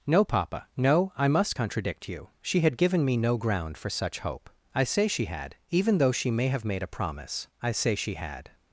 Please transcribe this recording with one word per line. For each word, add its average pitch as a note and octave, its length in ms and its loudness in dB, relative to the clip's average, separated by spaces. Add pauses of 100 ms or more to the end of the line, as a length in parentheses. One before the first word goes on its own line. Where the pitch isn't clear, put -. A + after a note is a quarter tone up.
"No, F3+ 180 6
papa; - 500 -2
no; D3+ 420 4
I C#3 100 2
must D#3+ 280 2
contradict G#2 540 -4
you. G2+ 220 -8 (120)
She - 200 0
had D3+ 160 2
given F3 280 2
me C3 120 2
no A#2 200 2
ground F#2+ 400 -2
for - 120 -8
such - 320 -6
hope." - 280 -6 (260)
"I C3 100 2
say G#3 240 0
she - 160 -2
had, D#2+ 320 -8 (140)
even G3 280 2
though C3 140 4
she - 180 -2
may A#2+ 180 2
have B2+ 160 -2
made F#2+ 180 -2
a F#2+ 40 -4
promise. D2 640 -6 (120)
I A#2+ 120 -2
say A2 220 0
she G2 200 -4
had. D2 360 -10 (220)